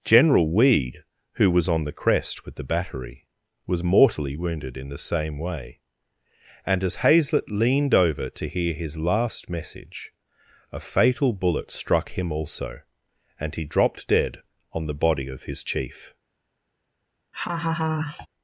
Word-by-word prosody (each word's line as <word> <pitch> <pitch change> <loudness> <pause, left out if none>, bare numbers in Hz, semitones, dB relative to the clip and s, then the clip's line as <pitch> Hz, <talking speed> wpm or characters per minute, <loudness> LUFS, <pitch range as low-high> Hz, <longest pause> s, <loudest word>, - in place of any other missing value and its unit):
General 115 - +6
Weed, 100 - +3 0.3
who 95 - +4
was 90 0 +3
on 80 -2 +1
the 75 - -4
crest - - 0
with - - -12
the - - -7
battery, 75 -4 -5 0.4
was 90 -1 -1
mortally 85 - +4
wounded 80 -5 -5
in 65 +1 -8
the 70 - -7
same 75 -2 -1
way; 80 -4 -6 0.9
and 95 -1 +1
as 90 -1 0
Hazlett 155 -8 +3
leaned 130 +7 +2
over 85 -5 +3
to - - -6
hear 85 -2 -1
his 80 -1 -6
last 105 +9 0
message, 85 -2 -8 0.6
a - - -7
fatal 130 0 +2
bullet 90 -4 -1
struck - - 0
him 90 -3 -4
also 75 0 -4 0.6
and 75 0 -5
he 80 - -3
dropped 75 - 0
dead - - +1 0.3
on 80 -1 -4
the 75 - -3
body 75 -2 +1
of 65 -1 -10
his - - -4
chief. 65 - -5
85 Hz, 140 wpm, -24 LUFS, 75-95 Hz, 0.9 s, General